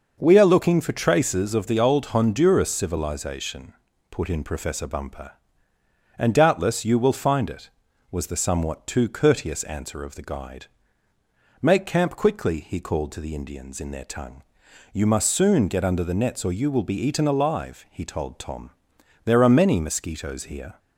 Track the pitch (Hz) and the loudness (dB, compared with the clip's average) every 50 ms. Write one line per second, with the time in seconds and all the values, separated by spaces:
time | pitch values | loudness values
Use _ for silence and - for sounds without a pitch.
0 | _ _ _ _ - 156 185 208 208 180 180 170 - 175 175 165 - - 135 - | _ _ _ _ 6 8 8 8 10 8 6 4 4 4 2 2 0 -2 -6 0
1 | - 165 170 170 139 - - 92 98 104 110 110 95 - 117 110 113 127 143 147 | 2 2 2 2 2 0 0 -2 -2 0 -2 -2 0 0 0 2 4 4 2 0
2 | 135 - - 113 113 113 101 123 160 185 190 127 80 - - - 101 85 87 80 | -2 0 0 2 2 2 2 4 4 4 4 4 2 0 -2 -4 -4 -4 -4 -4
3 | 76 76 76 73 - 73 67 67 - - - 67 65 - _ _ _ _ _ _ | -4 -4 -6 -6 -8 -10 -10 -8 -10 -10 -12 -12 -16 -18 _ _ _ _ _ _
4 | _ _ - - 82 78 85 78 73 - 82 78 - 82 73 - 76 67 - 71 | _ _ -8 -6 -4 -2 -2 -4 -4 -6 -8 -6 -6 -6 -6 -6 -8 -8 -8 -8
5 | 69 65 - - 69 67 _ _ _ _ _ _ _ _ _ _ _ _ _ _ | -8 -10 -14 -16 -18 -18 _ _ _ _ _ _ _ _ _ _ _ _ _ _
6 | _ _ _ - 117 120 107 147 156 165 - - 82 110 113 - - 107 120 120 | _ _ _ -2 -2 2 4 4 4 4 4 2 -2 -2 -2 -2 -2 0 0 2
7 | 117 135 135 - - 139 139 139 113 - 67 - - _ _ _ _ _ _ _ | 2 0 0 0 0 0 0 0 -2 -6 -8 -14 -18 _ _ _ _ _ _ _
8 | _ _ - 87 85 - 87 - - - 90 87 80 80 73 - _ - - 127 | _ _ -6 -6 -6 -6 -6 -4 -2 0 0 0 0 -2 -4 -8 _ -4 0 0
9 | 120 113 - - - 151 135 - - 80 71 - - - 78 71 69 - - 73 | 0 0 -2 2 4 4 4 4 -2 -8 -8 -8 -8 -10 -10 -10 -10 -12 -12 -12
10 | 71 71 - - 71 - 78 69 67 64 65 65 - _ _ _ _ _ _ _ | -12 -12 -12 -14 -10 -10 -10 -10 -10 -14 -16 -18 -20 _ _ _ _ _ _ _
11 | _ _ _ _ _ _ _ _ _ _ _ _ - 156 190 190 196 - - 170 | _ _ _ _ _ _ _ _ _ _ _ _ 2 2 2 2 0 0 0 0
12 | 180 147 - - - 208 214 - - 95 82 76 - - - 90 - - - 78 | 0 0 -2 0 0 0 0 2 -4 -2 -2 -2 -6 -8 -8 -8 -4 -4 -4 -4
13 | 76 71 - 82 78 78 78 73 69 69 71 67 65 67 67 - 78 71 69 67 | -4 -6 -8 -10 -10 -8 -8 -8 -8 -10 -12 -14 -14 -14 -12 -12 -10 -10 -10 -12
14 | 64 - - - 69 62 62 67 _ _ _ _ _ _ - - - _ _ 92 | -12 -12 -12 -14 -12 -14 -16 -20 _ _ _ _ _ _ -20 -20 -20 _ _ 0
15 | 107 107 110 107 - - - - 185 202 208 156 104 80 - 92 90 92 90 87 | 2 4 4 2 2 -2 0 2 4 4 6 4 4 2 0 0 0 0 0 0
16 | 87 85 87 98 120 123 - - - 95 90 101 135 147 139 127 90 - 98 - | -2 -2 -2 -2 -2 -2 -4 -4 -4 -4 -4 -2 -4 -2 0 -2 -2 -2 -4 -2
17 | 104 135 139 - 156 147 143 139 143 156 160 98 67 64 64 - - _ _ - | -2 -2 0 0 0 0 2 0 0 -2 -2 -4 -8 -10 -14 -20 -20 _ _ -12
18 | 90 - - 82 71 65 62 _ - - 69 60 62 62 _ _ _ _ _ _ | -12 -8 -6 -8 -8 -8 -10 _ -12 -12 -12 -12 -12 -18 _ _ _ _ _ _
19 | _ _ _ _ _ 113 117 120 123 123 123 143 190 196 143 90 78 78 - - | _ _ _ _ _ 2 4 6 8 8 8 6 6 4 2 0 -2 -4 -6 -6
20 | - 87 80 - - 71 67 65 - - 76 69 65 78 - _ _ _ _ | -6 -8 -10 -8 -10 -10 -10 -10 -12 -12 -12 -12 -12 -14 -18 _ _ _ _